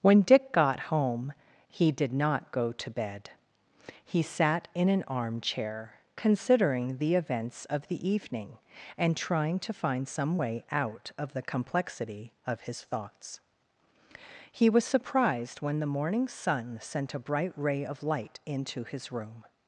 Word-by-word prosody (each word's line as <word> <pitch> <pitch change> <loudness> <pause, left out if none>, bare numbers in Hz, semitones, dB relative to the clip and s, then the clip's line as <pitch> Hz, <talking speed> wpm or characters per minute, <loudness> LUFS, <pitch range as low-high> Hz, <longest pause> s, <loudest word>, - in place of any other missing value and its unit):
When 200 +1 +10
Dick 265 +6 +8
got 145 - +3
home 135 -4 0 0.4
he 165 -3 +4
did 140 -2 -1
not 145 +2 0
go 120 -2 0
to 120 - -7
bed. 105 -3 -6 0.7
He 170 - +1
sat 160 +1 +1
in 180 +2 +4
an 195 -2 +3
armchair, 115 -3 -3 0.2
considering 170 - +3
the 155 +5 +2
events 125 -9 -2
of 145 -1 -3
the 180 +1 -3
evening, 125 - -3 0.4
and 165 -1 +3
trying 160 +1 0
to 220 - -5
find 135 -9 -1
some 155 +5 -1
way 120 -9 -2
out 110 0 -2
of 145 -1 -6
the 130 - -3
complexity 120 -6 -4
of - - -3
his - - -8
thoughts. - - -8 1.1
He 230 -1 +5
was 235 +1 +6
surprised 240 - +1
when 145 0 -1
the 150 -2 -1
morning 175 - 0
sun 120 - -3
sent 140 +3 -5
a - - -4
bright 145 +7 -2
ray 145 -1 -1
of 145 0 -8
light 150 -8 -3
into 135 -4 -5
his 130 +1 -9
room. 115 -1 -8
145 Hz, 150 wpm, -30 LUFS, 120-175 Hz, 1.1 s, When